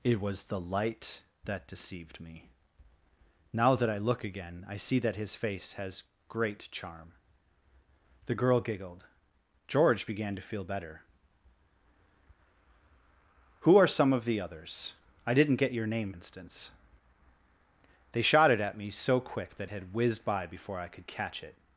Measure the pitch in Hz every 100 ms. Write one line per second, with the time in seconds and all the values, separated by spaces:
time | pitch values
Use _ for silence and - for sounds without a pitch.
0 | 123 110 101 98 - 101 87 95 110 -
1 | - - _ _ - 98 - 87 - 92
2 | 80 - 82 82 - _ _ _ - _
3 | _ _ _ _ _ 110 120 135 120 101
4 | 107 123 107 95 85 87 92 101 - 131
5 | 113 101 104 - 110 98 - - 98 -
6 | _ _ _ 113 110 104 - - 92 82
7 | 82 _ _ _ _ _ _ _ _ _
8 | _ _ - 110 123 123 110 101 92 90
9 | - _ _ _ _ _ - 135 160 107
10 | - 104 107 98 - 104 90 98 82 78
11 | _ _ _ _ _ _ _ _ _ _
12 | _ _ _ _ _ _ _ _ _ _
13 | _ _ _ _ _ _ 165 196 180 -
14 | 139 131 113 107 87 80 82 - - -
15 | _ _ - 131 151 127 135 120 110 113
16 | 101 90 - 92 85 - - - _ -
17 | _ _ _ _ _ _ _ _ _ _
18 | _ 117 113 151 156 110 101 104 101 -
19 | - 127 123 - 90 - 95 104 92 104
20 | 120 110 - 101 87 90 - 95 85 -
21 | 90 - 95 - 78 - _